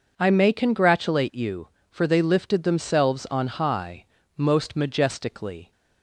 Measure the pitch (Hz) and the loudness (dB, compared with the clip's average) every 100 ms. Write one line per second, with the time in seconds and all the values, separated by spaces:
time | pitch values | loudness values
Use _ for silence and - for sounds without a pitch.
0 | _ _ 185 190 202 220 247 214 180 170 | _ _ 2 4 4 2 -2 2 4 2
1 | - 156 131 123 113 90 82 _ _ - | 0 0 -2 -4 -6 -6 -12 _ _ -4
2 | 165 165 165 180 - 196 175 170 - 160 | 2 2 4 0 0 -2 0 -2 0 2
3 | 135 131 - 135 127 - 156 110 87 85 | 2 0 -6 -4 -4 -4 -2 -2 -6 -14
4 | _ _ _ - 147 151 - 151 143 139 | _ _ _ -4 0 0 -2 -4 -4 0
5 | 139 - 120 - 104 87 82 _ _ _ | -2 -2 -10 -8 -12 -12 -18 _ _ _